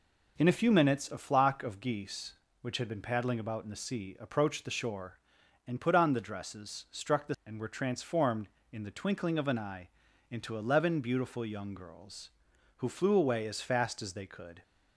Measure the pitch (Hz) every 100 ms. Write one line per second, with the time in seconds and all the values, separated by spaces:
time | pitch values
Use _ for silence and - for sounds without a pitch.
0 | _ _ _ - 165 - 233 196 143 139
1 | - - - 135 135 135 127 98 123 107
2 | 98 - - - _ _ 123 - 117 104
3 | 104 120 123 120 107 110 107 101 - 123
4 | 95 - 110 - 151 143 - - 123 98
5 | 92 - _ _ _ _ - 123 165 175
6 | 165 123 104 98 - 107 104 - - -
7 | - 147 - 143 - 107 110 - 131 123
8 | - 170 135 110 104 _ _ 113 101 -
9 | 196 202 175 160 139 117 101 95 90 _
10 | _ _ _ 120 - 110 110 151 170 165
11 | 120 127 123 123 113 104 101 95 87 85
12 | 98 - - _ _ _ _ _ 123 -
13 | 185 208 139 117 110 104 - 123 120 -
14 | 104 101 98 - 87 87 _ _ _